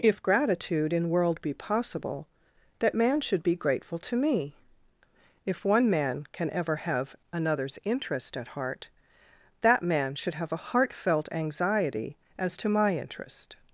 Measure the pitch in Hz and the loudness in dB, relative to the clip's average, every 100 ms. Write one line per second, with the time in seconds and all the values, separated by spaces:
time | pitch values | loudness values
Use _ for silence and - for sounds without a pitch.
0 | 226 202 - 214 285 180 - 160 156 170 | 4 4 2 2 4 0 0 0 2 0
1 | 170 175 175 165 151 139 - 214 240 - | 2 2 2 0 -4 -6 -2 -2 -2 -4
2 | - 143 151 _ _ _ _ _ 226 220 | -6 -8 -10 _ _ _ _ _ 0 4
3 | 233 294 - 180 175 175 151 127 - 170 | 2 2 0 0 0 0 0 0 -2 -10
4 | - 240 294 226 143 - - _ _ _ | -4 0 2 0 -2 -12 -20 _ _ _
5 | _ _ _ _ - 180 196 214 247 170 | _ _ _ _ -6 -2 2 4 4 4
6 | 139 135 147 - 165 175 170 156 175 131 | 2 -2 -8 -4 -2 -2 -2 -2 -2 -2
7 | 131 - _ 175 160 151 135 - 202 254 | -4 -10 _ -2 0 0 -2 -4 -4 -2
8 | - 135 - 135 - - 131 - - _ | -2 -4 -4 -8 -8 -6 -6 -6 -14 _
9 | _ _ _ _ _ _ 226 247 175 156 | _ _ _ _ _ _ 4 4 4 2
10 | 135 143 - 151 165 165 - 247 262 - | 0 -4 -6 -4 -6 -6 0 0 0 0
11 | 190 156 - 160 156 - 180 214 160 113 | 0 0 0 -4 -4 -2 0 0 0 -2
12 | - - _ - 185 - 208 208 208 165 | -8 -10 _ -6 -4 -2 0 2 2 0
13 | - - - - - - _ | -4 -12 -12 -14 -16 -20 _